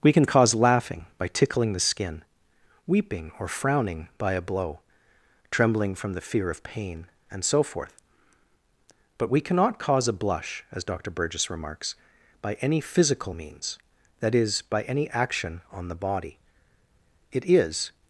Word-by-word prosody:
We 150 0 +9
can 150 -1 +7
cause 125 -4 +7
laughing 120 +1 +4
by - - -3
tickling 115 -4 +2
the 90 - -5
skin, 90 -4 +1 0.6
weeping 175 - 0
or - - -7
frowning 105 - -1
by 95 -2 -1
a 90 - -1
blow, 90 -4 -4 0.7
trembling 110 -4 +3
from 100 0 -6
the 90 - -6
fear - - -2
of - - -8
pain, 90 -6 -9 0.3
and 95 -2 -9
so 145 +9 +5
forth; - - -10 1.2
but 115 - -1
we 135 +5 +4
cannot 185 - +2
cause 130 -4 +3
a - - +3
blush, 95 - -4
as - - -6
Doctor - - -6
Burgess - - -2
remarks, 75 -3 -7 0.5
by 105 - -3
any 155 +4 +2
physical 140 - +2
means, 80 -3 -8 0.4
that 110 +1 0
is 110 -4 +3
by 105 -1 0
any 145 +6 -2
action 95 -8 -2
on 90 -2 -10
the 85 - -8
body. 95 +1 -4 1.0
It 130 +7 -3
is 80 - +4
110 Hz, 155 wpm, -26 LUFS, 90-135 Hz, 1.2 s, We